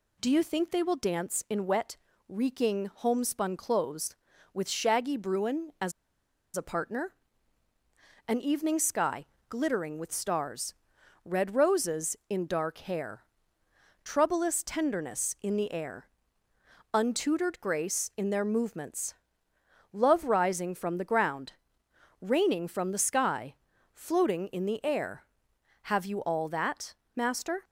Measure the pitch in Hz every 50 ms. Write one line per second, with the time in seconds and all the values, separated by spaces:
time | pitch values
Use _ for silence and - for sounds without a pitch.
0 | _ _ _ _ - 247 269 320 330 - - 311 339 339 - 349 339 349 349 277
1 | - 190 175 170 175 - - - - _ 220 208 190 180 190 220 - - - _
2 | _ _ _ _ _ - 190 202 254 269 262 - 247 220 202 196 196 202 - -
3 | - 240 240 247 247 - - - 202 185 190 175 - - 240 202 160 123 151 156
4 | - - - _ _ _ _ - - _ _ 190 190 - - - - 226 214 247
5 | 240 277 285 240 185 190 190 196 202 226 269 320 330 311 _ _ 190 180 - _
6 | _ _ _ _ _ _ _ _ _ _ - 185 156 - - 170 156 - 208 247
7 | 330 381 _ _ _ _ _ _ _ _ _ _ _ _ _ _ _ _ _ _
8 | - - - - _ - 220 247 226 285 302 285 311 311 311 320 - - - 208
9 | 170 147 - 123 147 _ _ _ _ _ - 233 294 320 262 196 160 156 151 156
10 | 165 - - - - 202 175 160 143 143 113 123 - - - _ _ _ _ _
11 | _ - _ _ _ 165 180 185 196 196 202 254 294 349 392 349 254 175 156 160
12 | 160 - - _ _ _ 202 185 175 165 180 165 156 160 - - - 190 185 160
13 | 139 110 101 - _ _ _ _ _ _ _ _ _ _ _ _ _ _ _ _
14 | _ - - 285 311 311 349 330 339 339 320 - - - - 320 311 294 208 175
15 | 156 131 107 - - - - _ - 202 208 208 208 - - 170 156 139 92 110
16 | - _ _ _ _ _ _ _ _ _ _ _ _ _ - - _ _ - 214
17 | 220 240 226 - - 285 311 330 359 359 339 - - 196 165 151 160 196 - -
18 | - - _ - 196 202 202 202 202 208 214 226 233 208 - 165 147 123 - -
19 | - - - _ _ _ _ _ _ _ _ _ _ _ _ _ _ _ - 202
20 | 233 269 320 339 320 262 220 185 180 185 190 170 180 180 180 - - 170 175 180
21 | 190 - 226 226 208 156 139 135 135 - - _ _ _ _ _ _ _ _ _
22 | - _ _ _ - 190 247 320 403 370 226 170 170 170 - 202 180 185 196 202
23 | - - - 262 262 196 151 110 113 - - _ _ _ _ _ _ _ _ -
24 | - - 320 359 370 294 185 165 185 202 - 180 185 196 226 - - 294 294 214
25 | 135 90 101 - _ _ _ _ _ _ _ _ _ _ _ _ _ - 214 202
26 | 180 196 202 202 - - 165 160 160 156 165 160 165 247 294 _ - - - _
27 | _ _ _ 247 240 247 247 - - - 339 381 - _